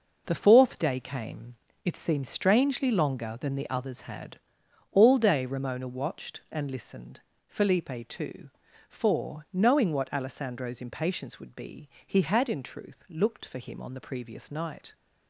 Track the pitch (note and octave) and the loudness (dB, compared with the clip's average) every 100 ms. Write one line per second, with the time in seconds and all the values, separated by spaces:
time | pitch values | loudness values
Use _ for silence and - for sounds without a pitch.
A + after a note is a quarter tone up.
0 | _ _ - E3 G#3 A#3+ C4 - D3+ C3 | _ _ -4 2 10 10 8 2 0 0
1 | - C3+ A2 A2 A#2 A#2+ _ _ F#3 - | -4 -8 -6 -10 -12 -16 _ _ -6 -4
2 | - D3 C3 - F#3+ A3 C#4 B3+ C4 G#3 | -2 -2 -2 0 4 4 4 0 0 2
3 | D3 C3 A2+ A#2 C#3+ C3+ C3+ C3 B2+ B2 | 2 0 -6 -4 -4 -2 -4 -4 -6 -12
4 | - G#2+ A2 - _ _ _ _ _ G3 | -12 -10 -12 -16 _ _ _ _ _ 8
5 | A#3 C4 G#3 D3 B2+ C3+ C3+ B2+ B2+ B2+ | 8 8 4 4 0 -4 -2 -4 -6 -4
6 | D3 - - - _ - C#3+ B2+ - B2 | -4 -4 -14 -16 _ -6 -4 -6 -8 -14
7 | A#2 C3 _ _ _ - G3+ F#3 - B2 | -16 -18 _ _ _ 0 2 2 0 -10
8 | A#2 - D3+ - C3+ _ _ - _ - | -10 -8 -8 -8 -18 _ _ -20 _ 0
9 | A3 D3 A#2 D3+ - F#3 A3 D4 G3 D3 | 2 2 -2 -10 -6 2 4 4 2 0
10 | C3 C#3+ B2+ - C3 B2 B2 B2+ B2 - | -2 -4 -4 -6 -6 -4 -6 -6 -10 -4
11 | D#3+ F3+ B2+ - B2+ - A#2+ - D3 - | -4 -4 -10 -12 -14 -12 -12 -12 -18 -20
12 | _ G3 D#3 G#3+ C4 D#3 B2+ - - - | _ 0 2 0 0 -4 -6 -12 -14 -18
13 | - D#3+ F#3 - - B2+ A#2+ A#2+ B2 C3 | -12 -2 -2 -2 -12 -10 -10 -10 -10 -10
14 | - B2+ A#2 A2+ - D3 E3 - - _ | -8 -8 -8 -12 -8 -6 -6 -8 -16 _
15 | _ _ | _ _